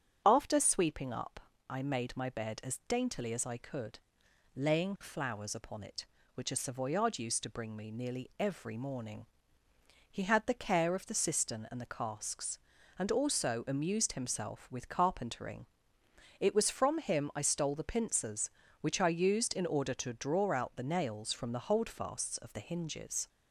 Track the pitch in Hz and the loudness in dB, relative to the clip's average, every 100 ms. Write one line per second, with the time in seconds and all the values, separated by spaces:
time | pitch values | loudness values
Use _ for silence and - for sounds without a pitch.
0 | _ _ - 233 - 294 - - 165 - | _ _ 8 8 6 4 4 4 2 0
1 | 131 117 - - - _ - 131 139 131 | -6 -4 -6 -12 -20 _ -8 -4 0 0
2 | 123 - 127 113 110 110 131 - _ 247 | -2 -4 -4 -2 -4 -4 -6 -8 _ 0
3 | 254 - 117 117 127 120 - 147 110 - | 0 -2 -4 -2 -4 -6 -6 -6 -6 -12
4 | _ _ _ _ _ 127 147 156 190 202 | _ _ _ _ _ -2 2 2 2 -6
5 | - - 135 104 104 113 - 110 98 - | -8 -4 -4 -4 -6 -8 -8 -12 -10 -12
6 | - _ _ - 123 131 - 123 131 175 | -14 _ _ -8 -4 -4 -4 -4 0 2
7 | 226 220 117 - 113 120 110 107 107 110 | 0 0 -2 -2 -2 -6 -6 -8 -8 -4
8 | 123 127 127 - 202 175 117 110 139 131 | -4 -4 -8 -2 -2 -2 -8 -6 -4 -4
9 | 110 107 110 _ _ _ _ _ _ _ | -6 -10 -14 _ _ _ _ _ _ _
10 | _ - 190 220 - 247 - 180 170 185 | _ -4 4 4 4 -2 4 4 4 2
11 | - 214 - 151 - 113 110 120 117 - | -2 0 2 2 0 -4 -6 -8 -8 -4
12 | 113 107 - - - - _ _ - - | -4 -4 -8 -6 -8 -8 _ _ -20 -4
13 | 196 226 294 - 143 117 123 139 160 214 | 2 2 2 2 0 0 0 0 2 2
14 | - - - - 107 110 - 127 - - | 0 0 -2 -2 -4 -8 -10 -10 -4 4
15 | 180 - 117 - 107 110 120 _ _ _ | 4 4 -6 -6 -8 -8 -14 _ _ _
16 | _ - - - 196 208 - - 269 320 | _ -20 -20 0 4 4 2 4 2 2
17 | - 156 143 143 143 - 139 147 - 233 | 2 0 0 -2 0 2 0 0 -2 -2
18 | 226 - 113 107 - - - _ 156 - | 0 0 -2 -4 -6 -8 -20 _ -2 4
19 | 180 170 185 208 240 - 175 147 135 127 | 2 6 4 4 2 0 2 2 0 -2
20 | 127 120 135 170 202 135 120 - 127 180 | -4 -4 0 2 2 2 0 -4 0 0
21 | 135 107 107 - 120 120 - 214 226 - | 0 -4 -6 -4 -2 -4 2 2 2 -4
22 | 92 101 - - - 107 - 170 160 - | -6 -4 -6 -6 -8 -12 -6 -6 -4 -8
23 | - - - _ _ | -6 -6 -6 _ _